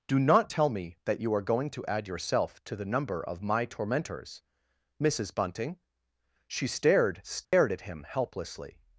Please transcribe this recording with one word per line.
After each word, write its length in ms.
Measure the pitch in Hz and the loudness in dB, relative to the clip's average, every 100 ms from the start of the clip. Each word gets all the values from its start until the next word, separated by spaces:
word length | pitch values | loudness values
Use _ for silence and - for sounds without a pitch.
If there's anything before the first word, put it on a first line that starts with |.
| - | 2
Do 100 | 135 | 4
not 320 | 135 202 208 | 6 6 4
tell 220 | - 151 | 2 2
me 260 | 104 87 - | 2 -6 -6
that 160 | - 104 | -2 0
you 140 | 110 | 2
are 80 | 104 | 0
going 280 | 98 117 143 | 2 0 0
to 140 | - - | -6 -4
add 220 | 107 104 | -4 -4
yourself 560 | 85 - 123 87 - | -8 -2 0 0 -6
to 140 | - 101 | -10 -8
the 100 | 98 | -2
number 340 | 123 139 87 | -2 -2 -4
of 200 | - 87 | -4 -6
my 240 | 101 110 120 | -2 -2 -2
tormentors, 760 | - 104 135 170 78 - - _ _ _ _ _ _ | -4 -2 -2 -2 -10 -12 -18 _ _ _ _ _ _
Missus 340 | 151 - 101 | 0 0 -4
Bunting?" 460 | - 92 90 123 180 _ _ _ _ _ _ _ | 0 -2 -2 -6 -8 _ _ _ _ _ _ _
She 200 | - 127 | -4 -4
stared 520 | - 147 185 110 87 - | 2 4 6 4 -2 -12
stared 480 | - - 185 127 | -14 2 4 4
at 80 | 92 | 2
him 220 | 90 82 | -6 -12
helplessly. 760 | - 135 127 95 85 - 73 - _ | -6 -4 -4 -6 -8 -10 -14 -16 _